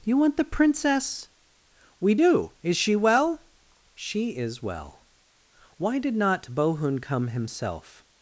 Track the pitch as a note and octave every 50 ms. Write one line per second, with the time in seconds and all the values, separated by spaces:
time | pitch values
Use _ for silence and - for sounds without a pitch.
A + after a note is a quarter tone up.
0 | - G#3+ B3 C#4 D4+ D4+ D4 - D#4 - - - D4+ D4+ C#4+ - - C#4+ C#4 C4+
1 | - - - - - _ _ _ _ _ _ _ _ _ _ _ _ _ _ _
2 | F3 G3+ G#3+ G#3+ E4 F4+ D#4 B2+ E2+ D#2 _ _ - E3+ F3 - - G#3+ G#3 G#3
3 | G#3 A3 A3+ B3+ D4 E4+ E4 - - _ _ _ _ _ _ _ _ _ _ -
4 | - - - G#2 A#3 A#3+ - B2+ A#2+ A2+ A#2 A#2+ A#2+ G2+ F2 D#2+ D2+ C#2+ - -
5 | _ _ _ _ _ _ _ _ _ _ _ _ _ _ _ _ D#3+ G#3+ B3+ C#4
6 | B3 C#4+ A3+ G#3+ G#3 G3 F#3 - - - A#2+ D3 D3+ D#3+ E3 D3 D3+ C#3 C#3 C3
7 | - - C#3 B2 B2 A#2+ A2+ B2 A2+ A2 - - - G2+ E2+ D#2+ - - - -
8 | _ _ _ _